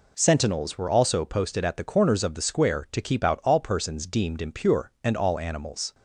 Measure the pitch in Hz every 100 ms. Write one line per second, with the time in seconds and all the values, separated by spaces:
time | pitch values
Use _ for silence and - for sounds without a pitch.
0 | _ - - 156 113 82 76 - 90 107
1 | 127 90 76 104 92 101 87 - 85 196
2 | 190 104 92 80 - - 135 73 - -
3 | - 110 85 78 - 156 - 90 - 78
4 | 87 113 87 80 80 - 196 101 - _
5 | 117 110 95 78 82 78 73 - - _